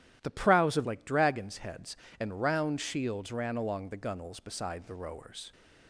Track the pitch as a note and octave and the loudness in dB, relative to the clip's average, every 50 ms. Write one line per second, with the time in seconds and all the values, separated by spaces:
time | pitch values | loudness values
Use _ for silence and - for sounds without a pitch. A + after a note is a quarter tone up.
0 | - - - _ - C#3 - - - G#3 F#3 F3 E3 D3+ C#3 D3+ B2 A#2 A2 G2 | -20 -20 -20 _ -8 -8 -6 4 8 8 8 10 8 6 4 2 0 0 -4 -6
1 | - - C3 D3 D#3 D3 C3+ A#2 F#2+ G2+ - - - G2+ E2+ - - - - - | -4 0 4 6 6 4 4 0 -8 -8 -10 -8 -10 -10 -10 -10 -12 -14 -14 -14
2 | - - - - A2+ G#2+ F#2 F#2+ A#2+ C#3+ D#3+ D#3+ D3+ D3+ D3 C#3 - - - D3 | -16 -20 -6 -4 -4 -4 -2 0 2 2 2 2 0 0 -2 -2 -4 -4 -4 -2
3 | B2+ A#2+ G#2 G2+ G2 - A#2 A#2+ A#2+ A#2+ A#2 A#2 A2+ G#2+ G2+ F#2+ G2 F#2+ G#2 G2 | -2 -2 -2 -4 -6 -6 -4 -4 -2 -2 -2 -2 -2 -2 -2 -4 -4 -8 -10 -6
4 | - A#2 G2 F2+ E2+ E2+ F#2 - _ G#2 - - A2 F2+ E2+ F2 F2+ - F#2 F2+ | -4 -4 -4 -4 -8 -10 -12 -12 _ -12 -8 -6 -6 -4 -6 -6 -10 -12 -10 -8
5 | F2+ D#2+ D#2+ - - - - - - - _ - - - - - - | -8 -8 -8 -10 -12 -14 -14 -14 -14 -14 _ -20 -20 -20 -20 -20 -20